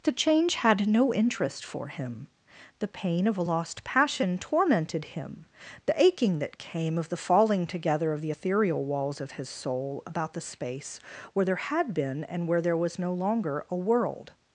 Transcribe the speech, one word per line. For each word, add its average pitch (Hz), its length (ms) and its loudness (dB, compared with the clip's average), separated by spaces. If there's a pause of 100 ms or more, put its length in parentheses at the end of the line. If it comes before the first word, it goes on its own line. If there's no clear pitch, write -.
The 311 80 2
change 320 440 4
had 208 320 4
no 226 260 4
interest 208 500 0
for 131 260 -8
him. 123 380 -8 (520)
The 208 80 -2
pain 180 400 0
of 208 100 0
a 180 60 0
lost 170 420 -2
passion 233 540 2
tormented 190 640 2
him - 420 -10 (420)
the - 160 2
aching 226 360 4
that - 180 -6
came 160 400 -2
of 165 120 -2
the 165 80 -4
falling 196 500 4
together 160 460 0
of 151 80 -4
the 156 100 -4
ethereal 180 560 0
walls 143 380 -2
of 135 100 -8
his 131 160 -8
soul, 139 580 -6
about 160 280 -4
the 170 80 -8
space - 580 -10 (320)
where 190 140 2
there 185 180 -2
had 302 300 -2
been 143 300 -2
and 170 220 -4
where 170 140 2
there 170 160 0
was 170 220 -2
no 180 160 -2
longer 180 560 -2
a 180 60 -2
world. 196 580 -2 (200)